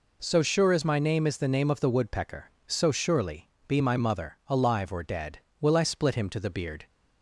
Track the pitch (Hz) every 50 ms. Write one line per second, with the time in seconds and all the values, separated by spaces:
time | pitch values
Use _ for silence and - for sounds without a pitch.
0 | _ _ _ _ - - - 170 151 - - 202 196 185 180 165 151 160 147 147
1 | 147 156 160 160 156 151 135 - 147 131 135 135 143 147 143 - - 135 117 127
2 | 120 - - 101 82 - - - - - _ _ _ - - - - 160 127 -
3 | - - 170 143 101 87 76 78 _ _ _ _ _ - 139 143 139 127 123 127
4 | 117 113 107 - - 73 - _ _ - 135 131 127 120 117 104 98 - 98 85
5 | 82 - 98 82 76 73 73 - _ _ _ _ 147 151 160 165 160 - - _
6 | 156 139 - 120 101 92 - 101 92 101 87 98 87 82 76 78 - _ _ _
7 | _ _ _ _